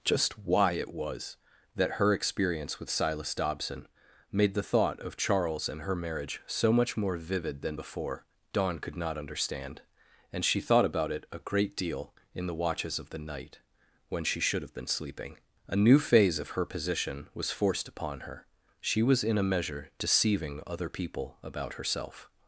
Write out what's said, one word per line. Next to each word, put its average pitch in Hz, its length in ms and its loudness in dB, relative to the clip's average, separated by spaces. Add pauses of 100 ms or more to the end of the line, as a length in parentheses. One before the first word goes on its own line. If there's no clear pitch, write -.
Just - 360 2
why 92 340 4
it 82 200 -4
was 76 440 -6 (380)
that 92 180 2
her 104 200 4
experience 85 680 0
with 82 100 -8
Silas 78 460 0
Dobson 76 520 -4 (440)
made 98 220 4
the 101 100 -2
thought 95 400 2
of - 160 -8
Charles 85 520 0
and 76 140 -6
her 92 120 -2
marriage 82 520 -4
so - 260 4
much 120 240 4
more 98 200 0
vivid 80 460 -4
than 78 140 -2
before, 76 520 -6 (260)
Dawn 92 260 0
could 76 180 -8
not 82 220 -2
understand, 69 640 -6 (500)
and 90 120 -2
she - 160 2
thought 120 240 6
about 80 280 0
it 76 200 -6
a 85 60 -8
great - 380 0
deal 76 360 -4 (220)
in 90 120 -4
the 87 80 -4
watches 82 440 -2
of 73 120 -10
the 80 80 -8
night, 76 420 -10 (480)
when 85 160 -4
she - 160 -2
should 87 220 0
have 71 120 -12
been 64 140 -6
sleeping. - 500 -6 (300)
A - 80 -2
new 113 220 10
phase 104 400 6
of 82 120 -8
her 90 160 -2
position 78 680 -4
was - 180 -4
forced - 360 0
upon 73 340 -6
her: - 240 -12 (360)
she - 220 2
was 127 200 4
in 107 140 2
a 98 60 4
measure 82 560 -2
deceiving 80 680 2
other 85 240 -4
people 71 540 -6
about 71 300 -6
herself. - 580 -6 (160)